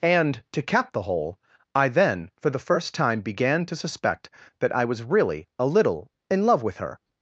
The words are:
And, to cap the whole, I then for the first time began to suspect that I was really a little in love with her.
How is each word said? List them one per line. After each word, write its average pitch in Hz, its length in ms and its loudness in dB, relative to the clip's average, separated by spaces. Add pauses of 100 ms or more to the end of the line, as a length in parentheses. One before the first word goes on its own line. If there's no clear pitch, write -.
And, 165 400 2 (100)
to 156 100 -4
cap 247 300 0
the 104 100 -4
whole, 85 340 -2 (380)
I 139 120 4
then 120 480 2
for - 140 -2
the 139 160 -4
first - 300 -2
time 117 260 0
began 127 460 -2
to 170 100 -8
suspect - 540 -6 (300)
that 127 140 0
I 120 120 0
was 117 160 -4
really 113 440 0 (120)
a 127 80 0
little 143 440 2 (200)
in 190 160 0
love 214 160 4
with 107 160 -4
her. 71 220 -8 (220)